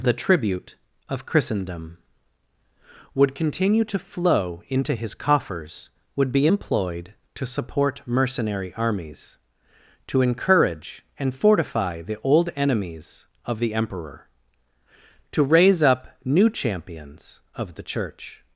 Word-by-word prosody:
The 125 -1 +4
tribute 110 - 0 0.3
of - - -6
Christendom 90 -5 -2 1.1
would 135 0 +3
continue 190 +9 +2
to 205 -3 -4
flow 165 - -1
into 135 -1 0
his 115 -2 -5
coffers, 95 - -2 0.2
would 135 -2 +1
be 140 +2 +4
employed 95 - -1 0.2
to 135 - -5
support 140 +3 -2
mercenary 120 -7 -1
armies, 100 -10 -4 0.7
to 130 - +2
encourage 125 - +2 0.2
and 130 -1 -1
fortify 130 - +2
the 110 +5 -6
old 160 +5 +4
enemies 105 - -3 0.2
of 120 -2 -3
the 115 -2 -1
Emperor, 95 -9 -5 1.1
to 150 - +3
raise 165 +4 +6
up 130 -2 +4 0.2
new 190 +12 +5
champions 85 - -7
of - - -7
the - - -10
Church. - - -7
125 Hz, 115 wpm, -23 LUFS, 95-145 Hz, 1.1 s, raise